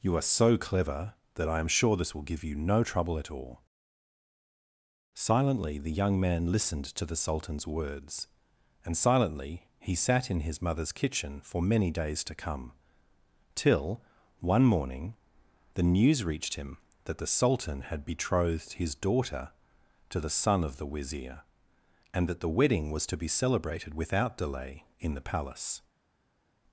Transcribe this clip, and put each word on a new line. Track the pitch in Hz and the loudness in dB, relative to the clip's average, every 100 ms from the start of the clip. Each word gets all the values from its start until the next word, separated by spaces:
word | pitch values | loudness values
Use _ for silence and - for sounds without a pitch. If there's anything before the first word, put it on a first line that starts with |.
You | 95 85 | 2 2
are | - | 2
so | - 117 117 | 4 6 6
clever | - 95 90 71 98 - _ | 2 0 0 -4 -8 -12 _
that | - 80 | -4 0
I | 80 | 0
am | 80 | 2
sure | - 120 | 2 4
this | 95 85 | 2 0
will | 78 | -4
give | 73 80 | -6 -6
you | 78 | -4
no | 73 82 107 | -2 2 2
trouble | 117 92 85 80 | 2 0 0 -2
at | 69 | -4
all.' | 71 64 60 _ _ _ _ _ _ _ _ _ _ _ _ _ _ _ | -10 -10 -14 _ _ _ _ _ _ _ _ _ _ _ _ _ _ _
Silently | - - 117 139 131 80 73 | -8 2 4 4 0 -2 -4
the | 76 | -4
young | 80 101 95 | 0 2 4
man | 92 85 85 | 4 2 2
listened | 107 - 76 | 0 0 -4
to | 69 - | -6 -6
the | 80 | -4
sultan's | 80 - 78 - 73 - | -4 -2 -2 -4 -6 -4
words, | 78 73 71 69 - - _ _ _ _ _ | -4 -4 -8 -10 -12 -12 _ _ _ _ _
and | - 82 | -6 0
silently | 120 127 98 73 69 87 _ _ | 4 4 2 -2 -8 -12 _ _
he | - | -4
sat | 90 - 123 - | -2 2 2 2
in | 87 | -2
his | 78 76 | -2 -2
mother's | 90 80 80 | -2 -2 -4
kitchen | - 135 - 71 71 | -4 -4 -2 -6 -10
for | - 85 | -6 -2
many | 90 113 92 | 2 4 2
days | 82 78 76 | 0 -4 -4
to | - | -8
come, | - 85 71 62 - _ _ _ _ _ _ _ | -8 -6 -6 -10 -16 _ _ _ _ _ _ _
till, | - 143 90 76 110 _ _ _ _ | 0 4 4 2 -6 _ _ _ _
one | 85 107 | 2 6
morning, | 131 90 67 65 85 - _ _ _ _ _ | 6 6 0 -6 -8 -10 _ _ _ _ _
the | - | 2
news | 87 90 127 147 | 4 6 6 4
reached | 87 78 - | 0 -4 -4
him | - 69 67 _ _ | -6 -10 -14 _ _
that | - 80 | -10 -6
the | 76 | -4
sultan | - 127 131 - 69 | 2 2 2 -2 -6
had | - 78 | -6 -6
betrothed | 71 82 - 90 87 80 - | -6 -6 2 2 4 0 -6
his | - 85 | -4 -4
daughter | - 95 123 120 65 67 _ _ _ _ _ _ | -2 0 0 0 -6 -10 _ _ _ _ _ _
to | - | -4
the | 78 | -2
son | - 107 98 | 0 2 2
of | 78 67 | 2 -4
the | 71 | -6
wizir, | 73 67 71 64 - _ _ _ _ _ _ _ | -6 -6 -8 -8 -14 _ _ _ _ _ _ _
and | 92 85 | 0 0
that | 85 | 0
the | 82 | 0
wedding | 85 143 98 76 | 2 4 2 0
was | 76 | -4
to | - 80 | -4 -4
be | 82 | -4
celebrated | - 127 117 76 78 - | 0 0 0 -2 -8 -8
without | 76 80 98 120 | -6 -2 0 0
delay | - 76 67 65 67 _ _ | -2 -6 -6 -10 -14 _ _
in | 82 | -4
the | 69 - | -4 -4
palace. | 82 69 - - - _ _ _ _ _ _ _ _ _ | -6 -6 -8 -10 -10 _ _ _ _ _ _ _ _ _